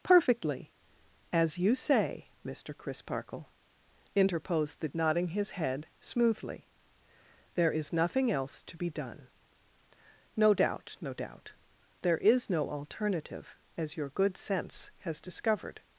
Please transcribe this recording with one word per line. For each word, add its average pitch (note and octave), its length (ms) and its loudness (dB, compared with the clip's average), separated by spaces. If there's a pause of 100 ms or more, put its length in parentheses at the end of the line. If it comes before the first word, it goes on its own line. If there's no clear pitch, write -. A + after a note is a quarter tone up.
Perfectly. - 680 4 (600)
As E3 280 4
you G3+ 160 4
say, - 540 0 (140)
Mister C3+ 300 -8
Crisparkle," - 760 -6 (680)
interposed F3 640 0
the D#3+ 140 -2
Nodding E3 340 0
his G3 220 -4
head D3 360 -4 (120)
smoothly, - 680 -2 (880)
"there E3+ 180 2
is D3+ 220 -2
nothing F3+ 380 2
else C#3 320 -4
to - 120 -16
be F3 140 -4
done. C3 380 -8 (1080)
No G#3+ 200 4
doubt, A#2 440 -2
no C#3 140 -6
doubt. - 400 -10 (480)
There F3 160 2
is A#3+ 320 4
no D#3+ 220 0
alternative, D3+ 840 -6 (220)
as D#3+ 180 -4
your C#3+ 140 -4
good F#3+ 300 0
sense - 520 -6 (100)
has D#3+ 200 -6
discovered." - 640 -4 (160)